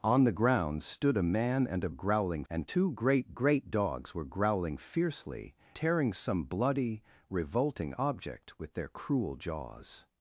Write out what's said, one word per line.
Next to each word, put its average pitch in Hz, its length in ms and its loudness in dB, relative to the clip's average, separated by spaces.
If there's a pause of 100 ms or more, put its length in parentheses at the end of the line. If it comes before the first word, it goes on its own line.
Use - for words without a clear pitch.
On 123 200 6
the 120 80 8
ground 90 500 2
stood - 340 0
a 101 60 4
man 117 460 2
and 90 160 -2
a 90 80 -2
growling, 92 580 0
and 82 180 -2
two 180 280 0
great 123 420 0
great 135 400 0
dogs 87 460 -2
were 80 80 -4
growling 90 520 0
fiercely 69 760 -6 (200)
tearing 160 380 2
some 90 320 -2
bloody, 117 580 0 (260)
revolting 90 680 0
object 123 680 -6
with 80 140 -10
their 78 140 -4
cruel 113 460 -2
jaws. 64 720 -10 (160)